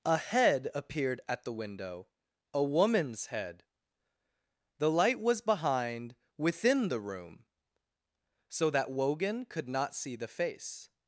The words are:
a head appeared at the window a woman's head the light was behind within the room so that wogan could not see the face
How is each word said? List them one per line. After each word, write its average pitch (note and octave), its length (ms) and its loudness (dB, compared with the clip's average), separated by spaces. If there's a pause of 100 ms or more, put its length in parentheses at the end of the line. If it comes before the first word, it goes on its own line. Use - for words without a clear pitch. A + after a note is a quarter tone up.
a D#3+ 140 4
head D#3+ 560 4
appeared C3+ 540 -2
at B2 160 -4
the B2 100 -6
window G2 540 -8 (460)
a C#3+ 100 2
woman's D3+ 640 2
head F#2 380 -8 (1120)
the D3+ 100 2
light F#3+ 300 2
was A3+ 220 0
behind B2 760 0 (220)
within A3 500 2
the B2 140 0
room F2+ 440 -10 (1000)
so D#3+ 240 0
that C3+ 200 0
wogan D#3 540 0
could D3 220 -8
not C3 260 -2
see B2+ 220 -8
the A2+ 140 -6
face - 600 -6 (200)